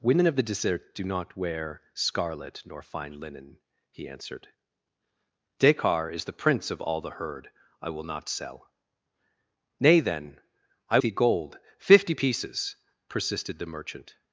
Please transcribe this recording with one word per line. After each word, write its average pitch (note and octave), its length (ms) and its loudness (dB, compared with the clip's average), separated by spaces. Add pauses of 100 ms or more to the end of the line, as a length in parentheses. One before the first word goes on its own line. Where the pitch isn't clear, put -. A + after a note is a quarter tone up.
"Women D3 220 6
of D#3 100 4
the C3 80 2
desert G2+ 520 -2
do G2 80 -6
not F#2 340 -4
wear D#2+ 460 -4 (100)
scarlet D#2 720 -6
nor D2+ 160 -12
fine D2 380 -10
linen," D2 400 -14 (320)
he D2 160 -12
answered. C2+ 400 -14 (1120)
"Dekar F2 520 4
is E2 140 -8
the - 80 -8
prince - 380 0
of E2+ 100 -6
all D#2+ 200 -2
the - 180 -10
herd; D2+ 320 -10 (320)
I E2 80 -4
will D#2 120 -8
not D#2 240 -8
sell." - 440 -10 (1080)
"Nay D#3+ 200 8
then, D2+ 420 -4 (480)
I A2 100 4
thee B2 100 0
gold G2 480 0 (220)
fifty G3 340 8
pieces," - 640 -4 (320)
persisted G2 500 -4
the E2+ 80 -6
merchant. - 500 -12 (160)